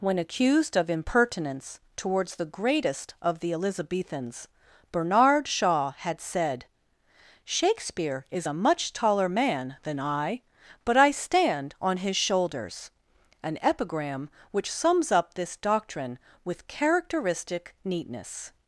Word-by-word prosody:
When 195 -1 +1
accused 260 - +2
of 175 -2 +3
impertinence 165 - 0 0.2
towards 190 -1 -2
the 170 -2 -6
greatest 240 - -1
of 170 -1 0
the 170 0 -3
Elizabethans, 175 -7 -5 0.4
Bernard 245 - +5
Shaw 160 -8 +2
had 165 +3 -6
said, - - -3 0.8
"Shakespeare 170 - -1
is 180 -3 -4
a 150 - -2
much 315 - +2
taller 205 -5 +3
man 180 - 0
than 150 -2 -5
I, 145 - -2 0.4
but 235 +2 +2
I 280 +1 +10
stand 285 - +1
on 185 0 +1
his 195 +1 -3
shoulders" 185 -3 0 0.5
an - - -5
epigram 150 - -2 0.2
which 200 -1 -2
sums 335 -1 +2
up 170 -1 +3
this 180 -1 -6
doctrine 195 - -2 0.3
with 175 -1 -8
characteristic 295 - -1
neatness. 165 -10 -7
180 Hz, 120 wpm, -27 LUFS, 160-240 Hz, 0.8 s, I